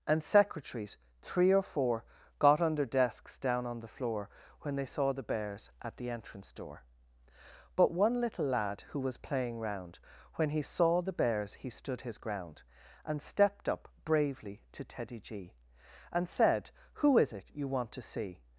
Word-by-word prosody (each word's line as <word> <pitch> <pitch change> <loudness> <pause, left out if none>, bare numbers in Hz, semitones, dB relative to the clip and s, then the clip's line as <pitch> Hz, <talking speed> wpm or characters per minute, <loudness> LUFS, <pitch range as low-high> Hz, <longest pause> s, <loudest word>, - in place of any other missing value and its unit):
And 155 +1 +3
secretaries, 155 - +3 0.2
three 180 +1 +3
or 195 0 +5
four, 120 -9 -1 0.3
Got 145 +1 +8
under 155 -4 +2
desks 130 -1 0
down 125 -2 -1
on 120 -1 -6
the 115 -2 -13
floor 110 -5 -4 0.3
When 145 -2 -4
they 140 0 -2
saw 135 +1 +1
the 135 - -6
Bears 105 -3 -3
at 115 - -8
the 125 -1 -5
entrance 110 -4 -8
door. - - -11 0.9
But - - +6
one 205 +8 +3
little 240 -8 -1
lad 105 -7 -1
who 145 - -4
was 130 -2 -2
playing 125 -4 -3
round 95 -6 -6 0.4
When 155 -2 +1
he 150 0 -1
saw 170 +3 +4
the 190 +2 -4
Bears, 105 -9 0
he 130 - -8
stood 125 +1 -3
his 120 -4 -5
ground 95 -8 -7 0.4
And 155 -2 -4
stepped 205 +5 +3
up - - -2 0.2
bravely 140 -10 0
to 140 - -8
TEDDY 120 -1 -8
G 100 -4 -10 0.6
And 175 0 0
said, - - +5 0.2
"Who 290 -4 +5
is - - +5
it 100 -2 -12
you 145 -1 -4
want 130 -4 -2
to 130 - -6
see?" 95 - -2
130 Hz, 175 wpm, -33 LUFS, 110-155 Hz, 0.9 s, Got